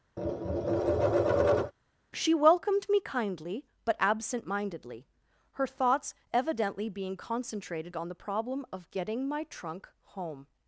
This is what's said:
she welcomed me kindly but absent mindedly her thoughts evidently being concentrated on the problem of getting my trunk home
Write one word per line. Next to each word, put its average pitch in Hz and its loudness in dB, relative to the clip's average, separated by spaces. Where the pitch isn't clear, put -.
she - 2
welcomed 349 6
me 403 4
kindly 202 -4
but - 2
absent 220 0
mindedly 170 -6
her 269 0
thoughts 262 0
evidently 226 0
being 190 -4
concentrated 180 -6
on 165 -4
the 175 -6
problem 226 -4
of 185 -10
getting 220 -2
my 294 -2
trunk 180 -10
home 156 -8